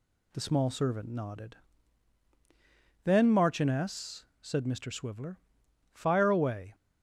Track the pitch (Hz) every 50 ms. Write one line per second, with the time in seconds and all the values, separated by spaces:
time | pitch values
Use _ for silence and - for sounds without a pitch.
0 | _ _ _ _ _ _ _ 131 - - 156 143 131 127 117 - 143 131 113 107
1 | 104 117 120 120 107 104 104 104 110 113 - _ _ _ _ _ _ _ _ _
2 | _ _ _ _ _ _ _ _ _ _ _ _ _ _ _ _ _ _ _ _
3 | _ 170 185 208 233 233 220 202 175 165 - - 151 139 131 135 165 196 - -
4 | - - - - _ _ _ _ _ - - 143 123 127 127 - - 123 - -
5 | - 120 101 110 127 170 185 _ _ _ _ _ _ _ _ _ _ _ _ -
6 | - 165 170 196 202 202 202 180 151 131 113 101 92 101 - _ _ _ _ _